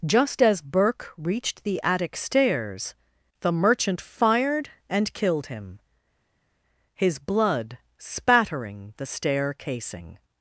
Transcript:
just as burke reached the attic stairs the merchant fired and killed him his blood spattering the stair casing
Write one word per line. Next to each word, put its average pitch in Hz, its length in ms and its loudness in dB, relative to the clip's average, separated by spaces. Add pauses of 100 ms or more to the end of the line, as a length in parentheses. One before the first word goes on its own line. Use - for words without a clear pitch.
just 226 380 2
as 214 220 4
burke 190 520 0
reached 175 480 -4
the 196 200 -2
attic 180 320 -2
stairs 127 800 0 (460)
the 175 100 2
merchant 185 500 2
fired 262 680 0 (200)
and 202 240 0
killed 165 340 -2
him 101 360 -10 (1120)
his 175 260 0
blood 156 580 0 (200)
spattering 117 1000 0
the 135 80 -6
stair 139 480 -2
casing 90 640 -8 (220)